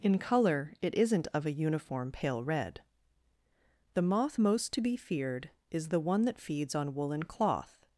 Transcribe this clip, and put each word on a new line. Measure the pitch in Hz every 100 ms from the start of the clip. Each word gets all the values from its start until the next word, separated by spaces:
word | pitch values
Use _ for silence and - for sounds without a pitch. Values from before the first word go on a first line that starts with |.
In | 202 190
color | - 247 214 143 147 -
it | 180
isn't | - 226 208 151
of | 151
a | 151
uniform | 147 156 156 - 131 127
pale | - 147 120
red. | 127 156 95 - _ _ _ _ _ _ _ _ _ _ _
The | -
moth | 175 202 285 -
most | 208 226 -
to | -
be | 240
feared | 247 - 160 135 127 156 _ _
is | 165 160
the | 175
one | 160 196
that | 240 -
feeds | - 147 147
on | 151 143
woolen | 135 143 151
cloth. | 170 - 214 92 - _ _